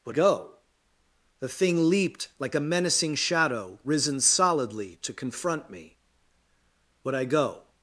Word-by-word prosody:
Would -, -, -11 dB
go? -, -, +2 dB, 0.9 s
The 130 Hz, -, -6 dB
thing 165 Hz, +4 st, +2 dB
leaped 190 Hz, -3 st, 0 dB
like 160 Hz, -, -4 dB
a -, -, +2 dB
menacing 165 Hz, 0 st, +1 dB
shadow 130 Hz, -, 0 dB
risen 145 Hz, -1 st, 0 dB
solidly 120 Hz, -, +3 dB
to -, -, -5 dB
confront 155 Hz, +5 st, -6 dB
me. 80 Hz, -3 st, -19 dB, 1.1 s
Would 135 Hz, +1 st, -3 dB
I 130 Hz, -1 st, -2 dB
go? 150 Hz, +2 st, -1 dB
145 Hz, 130 wpm, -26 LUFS, 125-165 Hz, 1.1 s, solidly